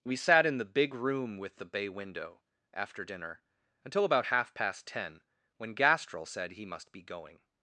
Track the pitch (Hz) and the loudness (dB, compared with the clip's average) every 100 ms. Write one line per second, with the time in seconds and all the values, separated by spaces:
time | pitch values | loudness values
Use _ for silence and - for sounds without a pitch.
0 | 127 127 - 165 160 131 104 143 143 127 | -4 -2 6 8 6 0 0 2 2 2
1 | 127 135 123 101 98 - 90 101 101 95 | -2 -2 -4 -6 -10 -10 -8 -4 -4 -6
2 | 98 85 82 87 _ _ _ - 98 - | -8 -8 -10 -12 _ _ _ -6 -6 -6
3 | 92 95 82 82 _ _ _ _ 131 202 | -10 -8 -10 -12 _ _ _ _ -4 0
4 | 202 135 117 123 120 - 104 - - 120 | 4 4 4 0 0 -2 -4 -4 -8 -6
5 | 90 80 _ _ _ _ 113 107 139 160 | -8 -10 _ _ _ _ -10 4 4 4
6 | - 82 80 101 87 90 101 85 - 95 | 0 -10 -8 -8 -8 -8 -10 -12 -12 -18
7 | 87 87 78 82 _ _ | -12 -12 -12 -20 _ _